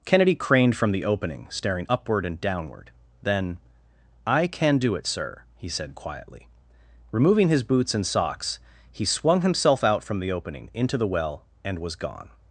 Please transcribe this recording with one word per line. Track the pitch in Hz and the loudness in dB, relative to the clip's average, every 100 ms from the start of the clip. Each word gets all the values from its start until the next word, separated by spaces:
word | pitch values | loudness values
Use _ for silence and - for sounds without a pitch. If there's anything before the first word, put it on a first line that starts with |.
Kennedy | - 190 185 | 4 4 4
craned | 175 - 131 127 | 2 2 4 6
from | 117 107 | 4 0
the | 98 | 0
opening, | 82 104 87 65 - | -2 -2 -4 -8 -12
staring | - 104 90 87 | -6 -4 -4 -2
upward | 123 - 104 | -4 0 -2
and | 87 82 | -2 -4
downward; | 101 90 78 50 - - _ _ | -4 -4 -8 -14 -20 -20 _ _
then | 104 101 92 87 _ _ _ _ _ _ - | -2 -2 -2 -8 _ _ _ _ _ _ 0
"I | 139 180 | 0 0
can | - 156 139 | 0 2 4
do | 123 | 2
it, | 90 - | -2 -4
sir," | - 71 - - _ | -6 -8 -10 -20 _
he | 90 | -10
said | - 73 | -8 -10
quietly. | 69 78 71 - - - _ _ _ _ - - | -12 -12 -12 -14 -20 -20 _ _ _ _ -20 -6
Removing | 110 151 214 185 | 2 4 4 4
his | 151 | 2
boots | 113 131 123 | 2 2 2
and | 107 | -2
socks, | 95 104 82 - - - - - - | 0 0 0 -4 -10 -10 -16 -20 -20
he | - | -6
swung | 107 - 151 180 | -4 0 2 4
himself | 185 170 156 135 | 2 2 2 4
out | 113 104 | 2 0
from | - 101 | -2 -4
the | 92 | -2
opening | 90 87 101 - | -4 -6 -12 -12
into | 113 123 127 | -4 -2 0
the | 107 | 0
well | 87 78 73 _ _ | 0 -2 -6 _ _
and | 98 90 | -8 -6
was | 85 | -6
gone. | 82 73 - - - _ | -6 -8 -8 -18 -20 _